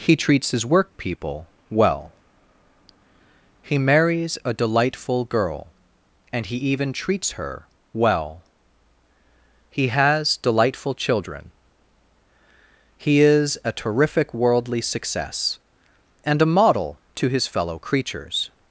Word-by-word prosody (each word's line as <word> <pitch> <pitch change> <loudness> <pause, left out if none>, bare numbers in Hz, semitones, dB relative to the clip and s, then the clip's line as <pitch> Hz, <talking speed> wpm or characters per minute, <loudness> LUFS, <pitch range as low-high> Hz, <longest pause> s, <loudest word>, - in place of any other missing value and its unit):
He 165 - +6
treats 145 -3 +2
his 120 -2 -1
work 185 +8 +2
people 80 -3 -8 0.2
well. - - +2 1.5
He 145 - -2
marries 165 +4 +3
a 125 - -2
delightful 120 +2 0
girl, 105 -10 -3 0.7
and 120 -3 -3
he 120 - -6
even 135 +1 -1
treats 190 +8 -2
her - - -10 0.3
well. 90 -8 0 1.3
He 135 -2 -1
has 145 +4 +3
delightful 125 +3 +1
children. - - -3 1.5
He 145 -1 +3
is 150 -1 +5
a 115 - -1
terrific 150 +8 0
worldly 120 0 +1
success, - - -3 0.6
and 150 +1 +1
a 160 - +6
model 195 +7 +3 0.2
to 135 - 0
his 130 -1 +1
fellow 85 -1 -4
creatures. 135 - -3
130 Hz, 110 wpm, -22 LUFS, 115-150 Hz, 1.5 s, He